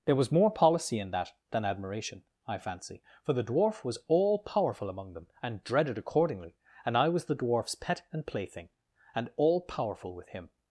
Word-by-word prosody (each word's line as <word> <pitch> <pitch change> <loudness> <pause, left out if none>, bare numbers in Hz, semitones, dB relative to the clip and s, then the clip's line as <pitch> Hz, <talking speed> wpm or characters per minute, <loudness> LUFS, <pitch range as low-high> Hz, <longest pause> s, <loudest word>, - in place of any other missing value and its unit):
There 145 -2 +5
was 135 0 +2
more 185 +8 +7
policy 160 - +4
in 95 -2 -7
that 90 -1 -3 0.2
than 115 - 0
admiration, 100 +1 -5 0.2
I - - -4
fancy; - - -10 0.2
for 150 - 0
the 125 -2 0
dwarf 210 - +2
was 120 -3 -5
all 195 +6 +5
powerful 205 - -1
among 95 -1 -10
them 80 0 -14 0.2
and 115 -6 -6
dreaded 130 -2 +1
accordingly, 110 - 0 0.3
and 120 0 +1
I 150 - +6
was 170 0 +1
the 150 - -1
dwarf's 120 -4 0
pet 175 -1 -3
and 155 -2 -6
plaything, 90 -3 -8 0.4
and 115 +1 -3
all 165 +4 +4
powerful 100 - -6
with 90 - -15
him. - - -12
120 Hz, 190 wpm, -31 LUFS, 100-160 Hz, 0.4 s, more